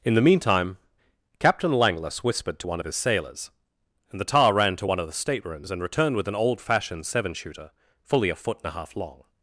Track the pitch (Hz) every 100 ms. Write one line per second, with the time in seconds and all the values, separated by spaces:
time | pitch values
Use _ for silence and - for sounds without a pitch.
0 | 120 113 139 185 117 92 90 95 _ _
1 | _ _ _ _ - - 175 127 113 82
2 | 78 - 123 - - 82 87 85 90 -
3 | 127 104 69 - - _ _ _ _ _
4 | _ 95 98 143 120 101 101 92 98 90
5 | 82 - - 131 - 78 90 90 90 -
6 | 156 113 98 101 120 117 - 113 - 85
7 | 78 - 98 80 - 78 76 _ _ _
8 | _ 143 95 78 - 107 - 87 78 104
9 | 85 65 _ _